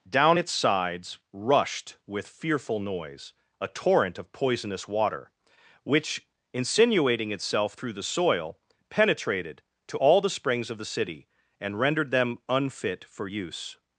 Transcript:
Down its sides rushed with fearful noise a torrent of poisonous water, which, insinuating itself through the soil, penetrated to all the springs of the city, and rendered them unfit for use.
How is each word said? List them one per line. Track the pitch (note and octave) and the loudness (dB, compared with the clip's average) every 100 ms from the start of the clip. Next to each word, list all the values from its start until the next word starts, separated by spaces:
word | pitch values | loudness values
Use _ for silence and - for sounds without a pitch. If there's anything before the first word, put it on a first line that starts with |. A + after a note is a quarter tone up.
| - | 0
Down | C3 D3+ E3+ | 4 6 6
its | E3 | 2
sides | - A#2+ F#2+ F2+ F2 F2+ - _ | 0 2 2 0 -4 -10 -18 _
rushed | G2 A2 C#3 - - - - - | -8 2 4 4 -6 -12 -20 -6
with | G2+ - | -6 -6
fearful | - E3 D3 - G#2+ | -8 -2 -2 -2 -4
noise | G2+ F#2 D2+ C#2 - _ _ _ | -2 -6 -8 -14 -18 _ _ _
a | G2 | -8
torrent | - F3+ F#3 F#2+ F2 | -2 2 4 2 -4
of | F2+ | -16
poisonous | - C3 A#2+ G#2+ F#2+ - | -2 0 0 -4 -8 -4
water, | G#2 G#2 D2 B1 _ _ _ _ _ | 0 0 -2 -12 _ _ _ _ _
which, | - D3+ - - _ _ _ | 0 0 0 -10 _ _ _
insinuating | B2 B2+ - A#3+ G3+ C3+ A#2 G#2+ | -6 -2 4 4 6 2 0 -2
itself | G2+ - A2 G#2 | -6 -2 0 0
through | - B2+ | -4 -10
the | G2+ | -8
soil, | F2+ - F3 G2 D#2+ - _ _ _ | -6 0 2 0 -4 -12 _ _ _
penetrated | - G#3+ D#3+ - F#2+ E2 D2 _ _ - | 2 2 2 -2 -4 -4 -12 _ _ -10
to | |
all | - C3+ F#3+ | 2 6 6
the | G3 | 4
springs | - C#3 A#2+ A2+ | -2 -2 -2 -4
of | A2 | -10
the | |
city, | G#2+ - G2 D2+ _ _ _ _ | -8 -4 -4 -6 _ _ _ _
and | G2+ G2+ | -8 0
rendered | C3+ D#3 D3 | 0 0 0
them | B2+ B2 A#2 - | 0 0 -4 -2
unfit | C3 C#3 - G#2 F2+ | 0 0 -4 -6 -6
for | - - | -12 -10
use. | G2+ G#2 F2 - - - _ | -8 -6 -8 -10 -14 -16 _